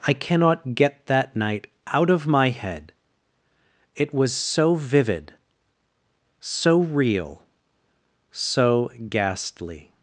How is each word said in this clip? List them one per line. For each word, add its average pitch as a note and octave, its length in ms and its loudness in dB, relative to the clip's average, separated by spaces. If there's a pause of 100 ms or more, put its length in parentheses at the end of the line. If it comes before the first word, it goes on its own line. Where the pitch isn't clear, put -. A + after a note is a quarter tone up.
I C#3+ 60 2
cannot E3 600 0
get C#3+ 320 0
that C3 300 -2
night G#2+ 320 -4 (260)
out D#3 160 2
of E3+ 160 2
my C3+ 240 4
head, F#2 420 -8 (1040)
it D3 160 -4
was C3+ 220 0
so D#3+ 400 0
vivid, B2 600 0 (1040)
so - 400 2
real, A#2+ 640 -2 (880)
so A#2+ 580 0 (200)
ghastly. F#2 800 -6 (120)